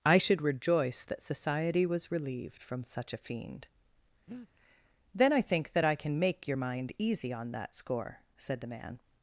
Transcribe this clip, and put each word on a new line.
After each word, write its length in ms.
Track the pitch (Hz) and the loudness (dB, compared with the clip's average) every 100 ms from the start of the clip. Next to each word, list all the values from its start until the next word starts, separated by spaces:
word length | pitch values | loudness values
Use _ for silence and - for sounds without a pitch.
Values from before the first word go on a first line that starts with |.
"I 120 | 151 180 | 8 6
should 240 | - 180 | 6 4
rejoice 640 | 147 131 - 170 127 - | 2 0 2 2 2 0
that 180 | - - | -2 -6
society 640 | - 123 - 147 165 170 180 | -4 -2 0 0 2 2 2
was 240 | 170 - | 0 0
relieved 500 | 170 139 127 - - | -2 -2 -6 -8 -12
from 220 | - 127 | -8 -6
such 280 | 123 - 120 | -4 -6 -6
a 60 | 120 | -10
fiend." 500 | - 120 - - - _ _ _ _ _ - 247 233 _ _ _ _ _ _ | -6 -8 -8 -12 -16 _ _ _ _ _ -16 -16 -16 _ _ _ _ _ _
"Then 200 | 190 269 | 4 6
I 80 | 294 | 6
think 320 | - 170 151 | 2 0 2
that 120 | 170 | 2
I 100 | 160 | 2
can 240 | 151 151 147 | 0 -2 2
make 280 | 185 180 - | 0 0 -4
your 100 | |
mind 380 | 135 127 127 127 - | -2 -2 -4 -6 -4
easy 340 | 220 208 123 | -2 0 -2
on 180 | 117 120 | -6 -6
that 240 | 117 - | -8 -6
score," 460 | - - 123 104 - _ - | -8 -4 -4 -4 -12 _ -14
said 240 | - 127 | -6 -6
the 60 | 123 | -6
man. 320 | 117 - 123 _ _ | -10 -10 -14 _ _